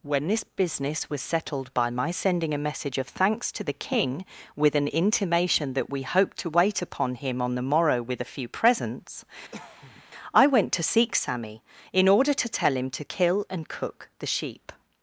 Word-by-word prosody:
When 145 +1 -1
this 220 +3 +1
business 155 -5 -3
was 145 -2 -3
settled 140 -4 -3
by 120 -1 +2
my 125 +6 -1
sending 170 -3 0
a 145 +1 -3
message 145 -2 -4
of 130 -1 -2
thanks 210 - 0
to - - -6
the 145 - -5
king 135 +8 -1 0.3
with 150 0 +3
an 145 -1 +2
intimation 170 - +1
that 135 - -2
we 140 -1 -3
hoped 185 +8 +1
to 170 - -4
wait 175 +6 +3
upon 130 -7 -3
him 125 0 -4
on 125 0 -1
the 125 - -2
morrow 145 -1 +2
with 125 +1 -5
a 125 - -6
few 130 -3 -6
presents, 235 - 0 1.1
I 275 - +8
went 250 -8 +3
to 170 - +1
seek 230 +6 +3
Sammy 110 -3 -2 0.3
in 185 0 +5
order 265 +9 +5
to 250 - -1
tell 140 - +1
him 130 +1 -2
to 150 - -6
kill 180 +6 +1
and 170 -5 -6
cook - - -8
the - - -6
sheep. - - -4
150 Hz, 190 wpm, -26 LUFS, 130-185 Hz, 1.1 s, I